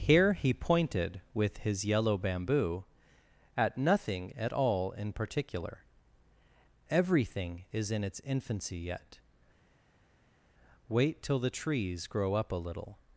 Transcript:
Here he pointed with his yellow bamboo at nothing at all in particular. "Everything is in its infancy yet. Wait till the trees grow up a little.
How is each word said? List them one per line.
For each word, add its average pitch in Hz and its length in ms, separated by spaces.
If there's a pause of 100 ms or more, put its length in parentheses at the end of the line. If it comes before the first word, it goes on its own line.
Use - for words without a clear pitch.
Here 185 320
he 135 180
pointed 120 680 (100)
with 107 260
his 101 280
yellow 104 320
bamboo 92 680 (680)
at 113 220
nothing 127 580
at 113 160
all 101 420
in 104 200
particular. - 720 (1040)
"Everything 113 840
is 107 200
in 104 120
its 98 180
infancy 117 580
yet. 87 400 (1700)
Wait 127 340
till 139 180
the 123 100
trees 98 580
grow 98 280
up 107 180
a 87 100
little. 87 360 (180)